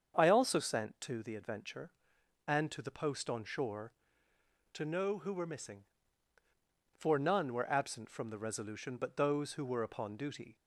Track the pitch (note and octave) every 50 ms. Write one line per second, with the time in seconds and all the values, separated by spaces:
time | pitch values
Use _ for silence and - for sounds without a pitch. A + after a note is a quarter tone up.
0 | _ _ - - E3 E3 G3 A#3+ C4 - - D#3+ - - - A#2 G#2+ G#2+ - _
1 | - - B2 A2+ G#2+ A#2 A2 G#2 G#2+ - A2 G2+ - - - C3 C#3+ F3+ _ _
2 | _ _ _ _ _ _ _ _ _ - D3 D3 D#3 D3 - - B2 C3 - -
3 | D#3+ D3+ C3+ - - - B2 A2+ G#2+ - - - C#3 A2+ G2+ G#2 G#2+ A#2 _ _
4 | _ _ _ _ _ _ _ _ _ _ _ _ _ _ - - D#3 D3+ D#3+ F3+
5 | G3 G3+ G#3 G3 D3 G3 G3 F3+ F3 E3+ D#3 C3 - - G#2 G2+ G2 _ _ _
6 | _ _ _ _ _ _ _ _ _ _ _ _ _ _ _ _ _ _ _ _
7 | - D#3+ D3+ C#3 C#3 E3 G3 G3+ D#3+ C3 A#2 A#2+ B2 - C#3 C#3 C#3 - - A#2+
8 | G#2+ - - - B2+ A2+ A2 G2+ G#2+ A2 G#2 - G#2+ G#2 G#2+ G#2 - C#3 B2+ A#2
9 | - B2+ - - C#3+ C#3+ D3 D3 D3 C#3+ - - C#3+ B2 B2+ A#2+ A2+ G#2+ - -
10 | A2+ G#2 G#2 G#2 - D3 G#2 - A#2 - - _ _